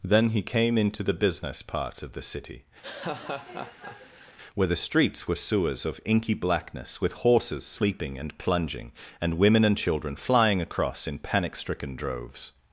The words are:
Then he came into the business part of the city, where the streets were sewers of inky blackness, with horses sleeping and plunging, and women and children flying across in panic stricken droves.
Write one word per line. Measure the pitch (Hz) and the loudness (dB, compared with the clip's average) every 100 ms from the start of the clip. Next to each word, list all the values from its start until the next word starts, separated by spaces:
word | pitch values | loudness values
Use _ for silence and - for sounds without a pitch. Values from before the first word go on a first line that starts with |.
Then | 92 107 113 | 4 4 4
he | 110 | 0
came | - 113 117 117 | 0 0 2 2
into | 104 - | 2 0
the | 98 | -2
business | 87 101 82 71 65 | 2 2 0 -6 -8
part | - 76 64 - | -6 -6 -6 -8
of | 71 | -10
the | 69 | -6
city, | - 71 - - _ - - - 175 147 - 139 - - - - - - - - - - - | -4 -4 -8 -16 _ -18 -14 -10 -8 -8 -8 -10 -10 -12 -12 -14 -16 -16 -20 -20 -20 -20 -10
where | - 92 | 0 2
the | 85 | 2
streets | - 160 127 - - | 2 2 2 0 -4
were | |
sewers | 85 - 104 80 67 | -2 2 2 2 0
of | 82 76 | -4 -4
inky | - 110 110 | 0 2 2
blackness, | 95 90 85 - 67 - - | -2 0 0 -2 -10 -8 -2
with | 90 | -2
horses | - 123 120 - 71 - | 2 4 4 4 -2 -2
sleeping | - 104 92 71 67 | 2 0 0 -8 -6
and | 76 - | -8 -4
plunging, | - 87 78 62 58 - - - | 0 0 0 -6 -12 -16 -20 -4
and | 85 82 | -2 4
women | 104 110 | 6 8
and | 110 98 | 6 4
children | - 78 73 | 2 0 -2
flying | 71 - 123 110 95 | -6 2 4 4 2
across | 82 - 71 - - | -2 -2 -2 -2 -4
in | 71 | -4
panic | - 101 85 - | -2 0 0 -6
stricken | - 80 69 65 | -6 -6 -6 -6
droves. | 71 62 60 - - _ _ | -6 -6 -8 -10 -10 _ _